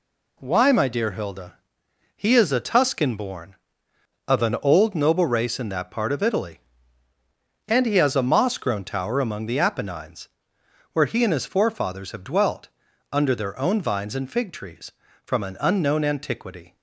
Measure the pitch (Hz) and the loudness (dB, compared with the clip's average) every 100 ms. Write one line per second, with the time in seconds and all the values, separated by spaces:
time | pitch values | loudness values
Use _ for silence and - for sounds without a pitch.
0 | _ _ _ _ 131 175 269 233 135 117 | _ _ _ _ 0 4 6 4 2 0
1 | 110 98 104 95 92 _ _ _ _ _ | -2 -2 -6 -6 -14 _ _ _ _ _
2 | _ _ 214 247 165 131 - - 254 - | _ _ 2 4 4 0 2 2 2 0
3 | 139 104 98 90 85 - _ _ _ _ | -2 -2 -6 -8 -12 -20 _ _ _ _
4 | _ _ - 127 113 110 139 165 220 160 | _ _ -2 0 2 0 4 4 4 2
5 | 147 165 160 117 120 - 110 95 90 - | 2 2 2 0 0 -4 -4 -4 -6 -4
6 | 110 143 214 185 90 82 _ _ _ _ | -2 0 0 -2 -6 -14 _ _ _ _
7 | _ _ _ _ _ _ - 233 240 202 | _ _ _ _ _ _ -2 0 2 4
8 | 147 139 127 147 240 - 135 107 95 101 | 4 2 4 4 2 0 -2 -2 -4 -4
9 | 92 131 120 107 110 127 185 - 101 82 | -2 -2 -2 -4 -4 0 0 -2 -6 -8
10 | 80 80 - _ _ _ _ _ _ 160 | -12 -18 -20 _ _ _ _ _ _ 0
11 | 147 233 226 143 - 190 220 220 101 95 | 2 2 2 0 0 0 0 0 -4 -4
12 | 95 101 95 175 196 95 - _ _ _ | -10 -12 -4 0 0 -2 -14 _ _ _
13 | _ 143 143 113 101 110 143 214 123 101 | _ 0 0 0 -2 -2 -2 0 0 -2
14 | 101 127 135 233 208 - 92 80 - _ | -4 -6 -4 -4 -6 -10 -12 -12 -18 _
15 | _ _ - 123 95 92 147 202 147 151 | _ _ -4 -4 -4 -2 0 2 0 0
16 | 147 143 - 117 95 87 85 _ | 0 -4 -6 -8 -8 -14 -18 _